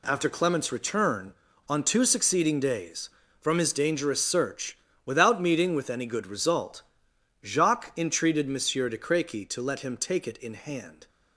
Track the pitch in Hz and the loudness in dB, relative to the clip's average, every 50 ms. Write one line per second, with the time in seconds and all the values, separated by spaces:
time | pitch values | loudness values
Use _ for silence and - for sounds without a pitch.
0 | - 131 139 135 - 139 - - 165 175 175 160 135 - 127 117 - - - 208 | 0 -2 -2 0 0 -2 0 2 2 2 2 0 -2 -2 -6 -4 -6 -2 0 2
1 | 214 170 117 98 95 98 - _ _ _ _ _ _ - 143 147 143 - - 226 | 2 2 0 -2 -8 -14 -18 _ _ _ _ _ _ -2 -2 0 0 2 4 4
2 | 254 240 - 214 - - 185 185 165 156 151 139 131 139 123 104 87 82 82 - | 4 4 2 2 2 2 2 2 2 2 2 2 0 0 -2 -2 -6 -10 -12 -14
3 | - - _ _ _ _ _ _ - 151 165 175 165 147 - - 143 156 160 139 | -14 -14 _ _ _ _ _ _ -2 0 2 2 2 0 2 0 0 0 0 0
4 | 143 147 127 - - - - 180 139 98 - - - - - _ _ _ _ _ | 0 0 0 0 -2 0 2 2 2 0 -2 -10 -12 -12 -12 _ _ _ _ _
5 | _ 127 135 151 175 220 240 185 180 175 165 156 175 185 170 143 123 - 123 123 | _ -2 4 6 6 6 6 4 2 2 2 2 2 2 0 -2 -2 -2 -4 -4
6 | 123 117 117 113 101 92 104 104 - 160 170 147 95 87 - - - _ _ _ | -4 -2 -4 -4 -4 -4 -8 -2 0 2 2 0 -2 -4 -12 -18 -20 _ _ _
7 | _ _ _ _ _ _ _ _ - 101 101 143 170 202 240 233 - - - - | _ _ _ _ _ _ _ _ -12 -4 4 4 6 6 4 2 -4 -12 -6 -4
8 | 165 160 - - 165 165 160 151 143 135 135 127 - - - 135 127 120 113 110 | -2 -2 0 2 2 2 2 2 0 -2 -2 -2 -2 -2 0 0 0 -2 -2 -6
9 | - - 170 175 - - - 107 95 - - 123 120 135 139 - - 131 123 - | -2 0 0 0 0 -2 -6 -8 -8 -8 -8 -6 -4 -4 -4 -4 -6 -8 -6 -6
10 | - - 185 175 - 123 110 - - 117 107 - - 147 143 127 98 - 80 - | -4 -2 -2 -2 -2 -4 -10 -10 -12 -12 -12 -12 -10 -8 -8 -8 -10 -12 -18 -20
11 | - _ _ _ _ _ _ | -20 _ _ _ _ _ _